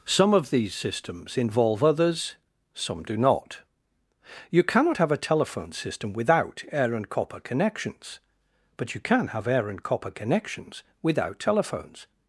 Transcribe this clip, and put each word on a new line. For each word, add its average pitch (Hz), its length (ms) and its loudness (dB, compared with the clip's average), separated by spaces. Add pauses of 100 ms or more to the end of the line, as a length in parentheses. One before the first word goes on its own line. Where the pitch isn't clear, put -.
Some 202 280 4
of 175 160 4
these 110 240 0
systems - 640 -8
involve 113 460 2
others, 165 520 2 (380)
some 85 300 -8
do 107 120 -6
not. 120 460 2 (880)
You 170 140 4
cannot 294 340 2
have 160 160 2
a 143 60 0
telephone 120 540 -2
system - 400 -8
without 117 600 0
air 127 220 0
and 107 140 -4
copper 101 320 -4
connections, - 800 -4 (560)
but - 180 -8
you 110 60 -8
can 233 280 2
have 110 200 -4
air 120 200 2
and 98 140 -10
copper - 280 -4
connections - 720 -4 (200)
without 147 360 -2
telephones. 170 680 -2 (220)